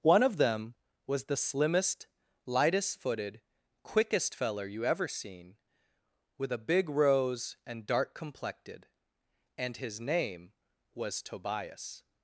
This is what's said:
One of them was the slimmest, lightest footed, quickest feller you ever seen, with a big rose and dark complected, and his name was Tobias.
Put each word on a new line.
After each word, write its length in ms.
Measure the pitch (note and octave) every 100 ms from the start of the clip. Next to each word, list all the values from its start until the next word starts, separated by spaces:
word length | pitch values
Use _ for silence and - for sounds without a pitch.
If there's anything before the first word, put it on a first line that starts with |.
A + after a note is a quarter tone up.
One 220 | D#3 F#3
of 140 | B3+ F#3+
them 380 | C3 A2 A2 - _ _ -
was 180 | C#3
the 120 | - C#3+
slimmest, 680 | - C3+ D3+ F3 F#3+ - - _ _ _
lightest 540 | - B2 D3+ F#3+ G3 -
footed, 420 | C3 A2 G#2 G#2+ _ _ _ _
quickest 520 | - G#3+ - G3 -
feller 340 | - A#2+ G#2 G2
you 180 | G#2
ever 240 | A#2+ E3+ F3
seen, 480 | - G#2 F#2 F2 F#2+ _ _ _ _ _ _ _ -
with 140 | C3
a 60 | A#2+
big 300 | A2 F3+ E3+
rose 680 | C#3+ C#3+ C3+ B2+ A#2+ - - -
and 200 | A#2 G#2+
dark 280 | B2 C#3
complected, 720 | - D#3 - G#2+ - - F#2 - _ _ _ _ _ _ -
and 180 | B2+ A2+
his 240 | A#2+ G#2+
name 520 | A#2 E3+ B2 F2 F2+ _ _ _ _
was 280 | A#2+ G#2+ -
Tobias. 800 | - G2+ G2+ G#2+ F2+ - - - _ _